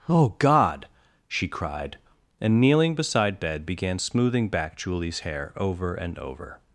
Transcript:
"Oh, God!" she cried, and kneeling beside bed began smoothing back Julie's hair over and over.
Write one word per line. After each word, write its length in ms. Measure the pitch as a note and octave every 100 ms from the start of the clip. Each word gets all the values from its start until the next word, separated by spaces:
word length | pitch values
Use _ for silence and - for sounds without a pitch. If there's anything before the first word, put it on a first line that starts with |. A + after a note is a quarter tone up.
| -
"Oh, 260 | E3+ C3+ -
God!" 480 | C#3 D3+ F#2+ C#2+ - _ _ _ _
she 200 | - F2+
cried, 500 | - D#2 D2 D2 - _ _ _ _
and 200 | A2 A2+
kneeling 360 | C3 D3+ E3 D#3
beside 460 | D#3 A#2+ G#2 F#2+
bed 260 | E2 D#2 E2
began 320 | F2+ F#2 F#2
smoothing 520 | - A#2+ B2 A#2+ G#2+
back 280 | F2 D#2 -
Julie's 440 | F#2+ F2 E2+ -
hair 320 | F2 D2 C#2+ -
over 380 | G2 F2+ F2+
and 240 | F2 F2 E2
over. 420 | C2+ C#2 - - _